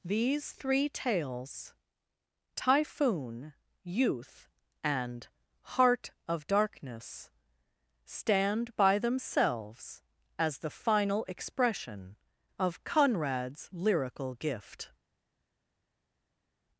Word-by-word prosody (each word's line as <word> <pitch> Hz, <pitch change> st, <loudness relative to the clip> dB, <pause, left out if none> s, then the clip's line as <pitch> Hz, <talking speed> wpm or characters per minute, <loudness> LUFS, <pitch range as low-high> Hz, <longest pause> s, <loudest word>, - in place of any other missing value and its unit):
These 235 Hz, +10 st, 0 dB
three 270 Hz, +1 st, +1 dB
tales, 145 Hz, -, -3 dB, 0.8 s
Typhoon, 185 Hz, -, +1 dB, 0.3 s
Youth 180 Hz, -, -1 dB, 0.4 s
and 125 Hz, -4 st, -2 dB, 0.3 s
Heart 245 Hz, -1 st, +3 dB, 0.2 s
of 165 Hz, -3 st, -2 dB
Darkness, 155 Hz, -, -2 dB, 0.7 s
stand 210 Hz, -, 0 dB
by 195 Hz, 0 st, +6 dB
themselves 125 Hz, -, -1 dB, 0.3 s
as 160 Hz, -4 st, 0 dB
the 155 Hz, -, -4 dB
final 210 Hz, +2 st, +1 dB
expression 125 Hz, -, -2 dB, 0.4 s
of 180 Hz, -2 st, -1 dB
Conrad's 150 Hz, -, +1 dB
lyrical 150 Hz, -9 st, 0 dB
gift. 125 Hz, -5 st, -6 dB
180 Hz, 70 wpm, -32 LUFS, -, 0.8 s, by